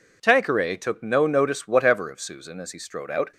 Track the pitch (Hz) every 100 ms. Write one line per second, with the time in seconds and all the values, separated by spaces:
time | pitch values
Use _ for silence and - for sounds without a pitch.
0 | _ _ - 262 196 120 85 95 123 113
1 | 110 127 156 143 139 135 - 123 127 110
2 | 80 67 - 71 73 90 87 - - 80
3 | 71 73 151